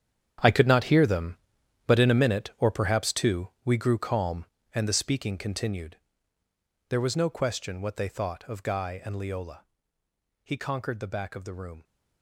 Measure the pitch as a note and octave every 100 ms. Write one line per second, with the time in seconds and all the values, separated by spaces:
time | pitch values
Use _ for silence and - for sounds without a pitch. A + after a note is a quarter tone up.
0 | _ _ _ - A#2+ G#2 B2+ B2+ - D#3
1 | C#3 F2+ E2+ - _ _ _ _ - A#2
2 | B2 A#2+ C3 G2+ - _ A#2 - G2 A2
3 | - - A#2+ F2+ F#2 _ B2 A#2+ B2 A#2
4 | - A2+ F2+ E2+ - _ _ A#2 G#2+ G2+
5 | - C3+ A2 F#2+ G#2+ F#2+ A2+ F#2+ D#2 -
6 | _ _ _ _ _ _ _ _ _ B2
7 | B2+ D#3+ E3 - B2+ - - F#2 G2+ -
8 | G2 - F#2+ F2 - G#2 A2 G2 F2+ F#2
9 | A2 G2+ G2 F#2 F2 - _ _ _ _
10 | _ _ _ _ _ C#3 - C3+ - A2+
11 | G#2 G#2 F#2+ G2+ F#2+ F#2 F2+ D#2+ _ _
12 | _ _